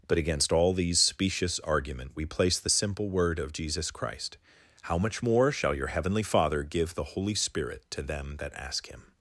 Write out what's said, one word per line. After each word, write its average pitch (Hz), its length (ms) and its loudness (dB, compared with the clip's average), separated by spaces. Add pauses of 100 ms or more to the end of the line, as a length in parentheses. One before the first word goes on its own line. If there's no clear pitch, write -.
But 82 100 4
against 78 340 0
all 87 220 6
these 87 260 2
specious - 600 0
argument 67 560 -2
we 80 100 -2
place 90 340 2
the 104 100 -4
simple 104 420 0
word 87 300 2
of 73 140 -6
Jesus 78 380 -4
Christ, - 460 -8 (460)
"How 85 140 -2
much 101 260 0
more 120 300 6
shall 73 240 0
your 67 120 -2
heavenly 92 360 0
Father 76 400 4
give 82 320 0
the - 80 -6
Holy 98 320 -2
Spirit - 560 -4
to - 100 -6
them 71 360 -6
that 71 160 -8
ask - 340 -8
Him." - 340 -18